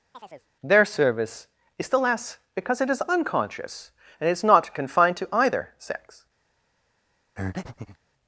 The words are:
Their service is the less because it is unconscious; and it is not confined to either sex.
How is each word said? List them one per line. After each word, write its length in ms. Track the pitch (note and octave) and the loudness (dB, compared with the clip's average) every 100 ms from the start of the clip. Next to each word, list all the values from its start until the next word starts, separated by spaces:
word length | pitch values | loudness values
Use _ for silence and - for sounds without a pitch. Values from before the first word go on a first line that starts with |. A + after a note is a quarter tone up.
| _ - G3+ C#3+ _ _ | _ -20 -20 -20 _ _
Their 220 | C#3 G3+ | 4 6
service 600 | G3+ - C3+ A2+ A2 - - _ _ - | 6 4 2 2 -4 -6 -20 _ _ -10
is 100 | - | -2
the 120 | C4 | 2
less 400 | B3+ A3+ - - _ | 2 0 -6 -18 _
because 280 | - - B3 | -10 -4 -2
it 80 | C4+ | -2
is 120 | C4+ | -2
unconscious; 880 | - F4+ - D3+ G#2 - - - - _ - _ | 0 -2 0 -4 -4 -8 -14 -14 -20 _ -20 _
and 100 | D#3+ | -2
it 40 | |
is 100 | F3 | 0
not 320 | G#3+ F#3 - | 6 6 4
confined 440 | - C3+ - F3 F3 | -8 -2 2 2 2
to 100 | F#3 | -4
either 440 | G#3+ C4 F#2+ - _ | 0 0 -2 -8 _
sex. 480 | - - - - _ _ _ _ _ _ _ _ _ _ _ - F#2+ B2+ - - G#2+ F#2+ _ _ | -12 -12 -12 -20 _ _ _ _ _ _ _ _ _ _ _ -10 -8 -8 -14 -16 -18 -18 _ _